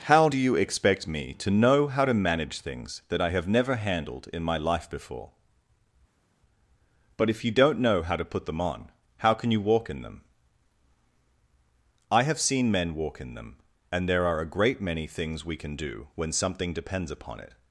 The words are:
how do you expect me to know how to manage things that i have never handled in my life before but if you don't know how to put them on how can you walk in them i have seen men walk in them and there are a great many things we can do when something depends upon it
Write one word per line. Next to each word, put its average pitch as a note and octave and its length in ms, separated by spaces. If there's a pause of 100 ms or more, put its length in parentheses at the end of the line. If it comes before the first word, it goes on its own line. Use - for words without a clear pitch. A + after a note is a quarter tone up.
how D#3 240
do C#3 100
you B2+ 180
expect F#2+ 540
me C#2 300
to - 120
know C3 380
how C#3 160
to C3 80
manage E2 480
things A#1+ 480
that E2+ 120
i F2 100
have F2 180
never B2 260
handled E2+ 580
in E2 100
my E2 140
life E2 320
before - 440 (1800)
but A2 140
if A2 120
you A#2+ 80
don't B2+ 300
know G#2 220
how F2 140
to D#2+ 80
put - 200
them D#2+ 160
on D2 300 (300)
how A2 120
can A#2 180
you G#2+ 120
walk A2+ 260
in C2+ 140
them G#1 220 (1900)
i A#2+ 140
have D3+ 240
seen B2+ 220
men F2 240
walk D#2 240
in B1+ 140
them A1+ 240 (340)
and F2+ 160
there F2+ 200
are D#2+ 140
a E2 100
great A#2+ 280
many D#2+ 280
things D#2+ 400
we D#2+ 100
can D2+ 180
do C2+ 420
when D#2+ 160
something F2+ 420
depends E2+ 360
upon A1 300
it G1+ 140 (160)